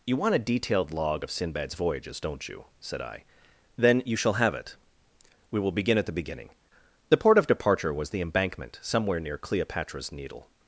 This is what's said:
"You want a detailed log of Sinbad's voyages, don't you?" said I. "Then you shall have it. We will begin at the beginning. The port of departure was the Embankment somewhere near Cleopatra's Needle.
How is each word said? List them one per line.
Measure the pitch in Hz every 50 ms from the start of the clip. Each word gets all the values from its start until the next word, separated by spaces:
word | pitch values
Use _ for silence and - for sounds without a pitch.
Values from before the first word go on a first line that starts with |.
| _
"You | 120 127
want | 139 185 226 202
a | 147
detailed | 107 117 120 123 - - 110 95 87 76 80
log | 80 78 78 76 73 -
of | -
Sinbad's | - - 90 82 76 76 73 71 -
voyages, | - 87 85 73 67 - - - -
don't | - 80 73 69 - -
you?" | 50 - - _ _ _
said | - - - -
I. | 62 58 53 - _ _ _ _ _ _ _ _ _ _ _
"Then | - 117 120 120 127 127
you | 127 113
shall | 107 - 113 98
have | 110 120 107 76
it. | 60 - - - _ _ _ _ _ _ _ _ _ _ _ _ _ _ _
We | - 107
will | 98 98
begin | 85 101 98 110 113
at | 107 101
the | -
beginning. | 82 85 78 - 73 62 53 - - _ _ _ _ _ _ _ _ _ _ _
The | -
port | - - 220 220
of | 208 160
departure | - 113 - - 104 98 - - 80 73
was | 73 76 -
the | - 95
Embankment | 87 82 - 95 95 92 - - 64 60 - -
somewhere | - - - 113 110 101 90 85
near | 80 73 73
Cleopatra's | - - - 110 92 - - - 87 80 - - 69 69 -
Needle. | - 71 69 65 60 58 - _ _ _ _